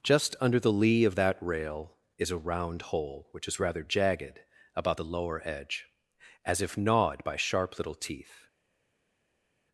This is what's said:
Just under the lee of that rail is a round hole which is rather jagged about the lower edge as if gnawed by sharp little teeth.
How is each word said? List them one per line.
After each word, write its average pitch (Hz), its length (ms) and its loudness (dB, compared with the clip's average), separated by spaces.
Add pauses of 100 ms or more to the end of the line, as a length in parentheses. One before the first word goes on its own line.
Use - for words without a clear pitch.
Just - 380 4
under 123 180 4
the 117 140 4
lee 113 300 6
of 104 100 4
that 95 260 2
rail 78 520 -4 (260)
is 85 140 -2
a 90 60 -2
round 85 440 -4
hole 71 520 -6
which - 160 -10
is - 100 -6
rather 85 240 -2
jagged 85 600 0 (340)
about 82 240 0
the 85 80 -6
lower 85 400 -4
edge 71 400 -8 (580)
as 90 180 0
if 92 160 -4
gnawed 104 460 2
by 73 140 -4
sharp - 420 -2
little 78 160 -4
teeth. - 460 -12 (1300)